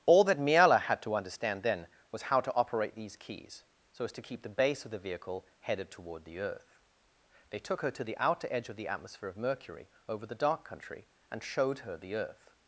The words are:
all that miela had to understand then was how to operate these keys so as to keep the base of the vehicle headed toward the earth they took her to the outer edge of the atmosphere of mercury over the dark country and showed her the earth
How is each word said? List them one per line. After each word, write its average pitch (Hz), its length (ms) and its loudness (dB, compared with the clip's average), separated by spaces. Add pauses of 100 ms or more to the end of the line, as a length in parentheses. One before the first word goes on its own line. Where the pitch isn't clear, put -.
all 180 160 10
that 185 160 4
miela 147 420 8
had - 220 -2
to 110 100 -2
understand 98 480 -2
then 95 260 0 (240)
was - 120 -8
how 135 180 4
to 127 120 -4
operate 117 420 0
these 110 200 -12
keys - 500 -14 (260)
so - 120 -8
as 110 100 -4
to - 80 -10
keep - 200 -12
the 104 160 -6
base 139 280 2
of 117 60 -12
the 107 80 -8
vehicle 92 460 -6 (160)
headed 95 300 -4
toward 82 340 -12
the 82 140 -12
earth - 400 -8 (720)
they 107 80 -6
took - 220 -4
her 143 100 -2
to 127 120 -8
the 110 140 -6
outer 151 320 0
edge 120 200 -4
of 104 80 -12
the 104 100 -8
atmosphere 98 420 -8
of 92 80 -12
mercury 123 520 -6 (180)
over 110 200 -6
the 113 80 -10
dark 147 280 0
country - 440 -14 (240)
and 113 120 -10
showed 135 360 0
her 92 180 -10
the 92 180 -8
earth - 400 -8 (120)